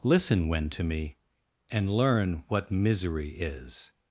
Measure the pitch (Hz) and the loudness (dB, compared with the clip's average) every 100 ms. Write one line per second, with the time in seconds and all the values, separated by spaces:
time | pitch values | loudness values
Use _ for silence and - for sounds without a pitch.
0 | 123 180 - 101 80 80 78 - 82 80 | 4 2 4 2 2 0 -2 -2 -2 -2
1 | 76 - _ _ _ _ _ 110 98 107 | -6 -10 _ _ _ _ _ -2 0 2
2 | 135 117 92 80 - 104 95 95 104 104 | 4 2 2 -2 -2 -2 0 0 2 2
3 | 90 80 76 85 82 67 64 - - _ | -2 -4 -6 -6 -6 -6 -12 -14 -14 _
4 | _ | _